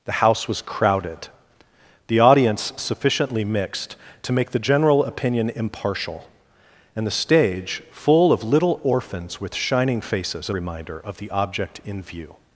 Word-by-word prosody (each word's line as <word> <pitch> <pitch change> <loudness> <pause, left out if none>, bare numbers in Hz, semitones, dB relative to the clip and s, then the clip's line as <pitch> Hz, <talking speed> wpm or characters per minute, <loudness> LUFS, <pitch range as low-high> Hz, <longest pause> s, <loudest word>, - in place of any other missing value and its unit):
The - - -6
house - - +3
was - - -4
crowded; 95 -6 -1 0.8
the 115 0 +2
audience 125 -2 +6
sufficiently 135 -4 -1
mixed 100 -2 -4 0.3
to - - -3
make 125 0 0
the 125 - -2
general 145 +4 +4
opinion 120 -3 -2
impartial; 110 -2 -6 0.7
and 110 0 -4
the 105 - -3
stage 100 - +1
full 165 +4 +5
of - - -2
little 155 +9 +2
orphans 120 -10 -3
with - - -9
shining 125 -3 0
faces, 95 +1 -5
a 100 - -2
reminder 85 -3 -8
of 100 -3 -11
the 105 - -11
object 100 0 -4
in 100 -2 -9
view. 85 -3 -14
110 Hz, 150 wpm, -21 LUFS, 95-130 Hz, 0.8 s, audience